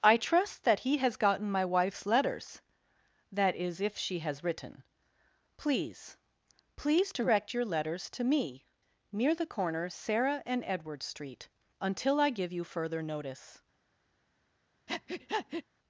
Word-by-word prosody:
I 215 Hz, +2 st, +10 dB
trust 345 Hz, -, +2 dB
that 225 Hz, -5 st, +6 dB
he 275 Hz, +3 st, +2 dB
has 255 Hz, -3 st, +1 dB
gotten 205 Hz, 0 st, +3 dB
my 190 Hz, -1 st, +2 dB
wife's 180 Hz, +2 st, +1 dB
letters, 240 Hz, +7 st, +1 dB, 0.7 s
that 195 Hz, -2 st, +3 dB
is 180 Hz, +1 st, -4 dB
if 210 Hz, 0 st, -1 dB
she 180 Hz, -2 st, -2 dB
has 150 Hz, -1 st, -4 dB
written. 170 Hz, -2 st, -5 dB, 0.7 s
Please 290 Hz, -4 st, -2 dB, 0.6 s
Please 345 Hz, +7 st, +3 dB
direct 225 Hz, -, +2 dB
your 240 Hz, 0 st, +1 dB
letters 165 Hz, 0 st, -2 dB
to 245 Hz, -, -4 dB
me, 165 Hz, -, +1 dB, 0.5 s
near 260 Hz, +10 st, +3 dB
the 335 Hz, 0 st, -2 dB
corner 175 Hz, -, -2 dB
Sarah 255 Hz, +10 st, 0 dB
and 250 Hz, 0 st, -1 dB
Edward 155 Hz, -7 st, -4 dB
street, 140 Hz, -4 st, -9 dB, 0.3 s
until 265 Hz, +10 st, +2 dB
I 290 Hz, -, +6 dB
give 185 Hz, -8 st, -4 dB
you 175 Hz, 0 st, -3 dB
further 165 Hz, -1 st, -4 dB
notice. 150 Hz, -4 st, -8 dB
200 Hz, 130 wpm, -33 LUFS, 170-250 Hz, 0.7 s, I